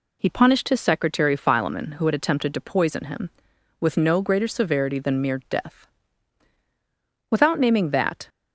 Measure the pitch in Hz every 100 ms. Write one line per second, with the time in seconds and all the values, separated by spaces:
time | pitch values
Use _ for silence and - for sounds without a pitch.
0 | _ _ 185 - 254 262 - 262 - 160
1 | 160 - 147 139 - 120 90 87 160 147
2 | 160 147 - 147 147 135 - 190 165 -
3 | 135 - 170 _ _ _ _ _ 160 170
4 | 160 175 196 196 220 - 190 143 135 139
5 | 135 135 135 131 _ 165 - _ _ _
6 | _ _ _ _ _ _ _ _ _ _
7 | _ _ _ 214 302 330 247 220 160 139
8 | - - - _ _